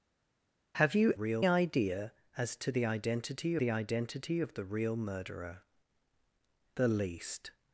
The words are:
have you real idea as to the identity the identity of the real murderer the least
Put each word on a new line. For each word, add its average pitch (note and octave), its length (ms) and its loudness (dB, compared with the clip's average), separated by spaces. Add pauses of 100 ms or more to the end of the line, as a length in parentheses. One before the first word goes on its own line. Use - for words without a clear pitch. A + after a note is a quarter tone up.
(800)
have D3+ 120 4
you G#3+ 200 6
real A2 320 0
idea C#3 680 2 (240)
as A#2+ 180 -4
to - 160 -4
the A#2+ 160 0
identity A#2 720 -2
the B2 160 2
identity A#2 680 -2
of - 140 -4
the G2+ 100 -4
real A2 320 -2
murderer F#2 680 -6 (1120)
the B2+ 120 4
least G2+ 640 -2 (220)